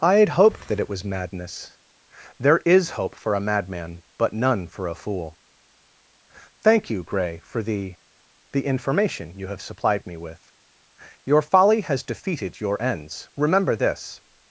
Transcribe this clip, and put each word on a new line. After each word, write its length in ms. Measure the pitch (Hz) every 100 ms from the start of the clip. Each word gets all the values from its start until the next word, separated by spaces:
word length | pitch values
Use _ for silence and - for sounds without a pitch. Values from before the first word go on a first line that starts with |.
I 120 | 170
had 140 | 208 202
hoped 380 | 143 208 - -
that 120 | 101
it 100 | -
was 140 | 98
madness. 720 | 98 95 90 90 87 - - _ _ _ _ - - _
There 200 | 127 165
is 320 | 170 185 175 -
hope 160 | 95
for 220 | - 110
a 120 | 101 101
madman, 540 | 104 92 90 82 85 _ -
but 160 | 117
none 340 | 110 127 113 85
for 200 | - 90
a 80 |
fool. 420 | 85 - 95 80 - _ _ _ _ _ _ _ _ _ - - _
Thank 260 | 214 226 -
you, 140 | 101
Grey, 340 | 85 98 90 82
for 180 | _ 120
the 360 | 107 104 95 90 _ _ _ _ _
the 140 | 139
information 720 | 135 131 - 160 208 - 82 95
you 80 |
have 160 | 95 98
supplied 460 | - 107 110 104 92
me 100 | 85
with. 340 | 82 82 _ _ _ _ _ _ - _
Your 200 | - 147
folly 380 | - 190 196 226
has 200 | 175 139
defeated 580 | - 113 - 170 98 -
your 220 | 104 101
ends. 480 | 127 92 76 - - -
Remember 380 | 147 190 165
this. 460 | 110 120 76 - - _ _ _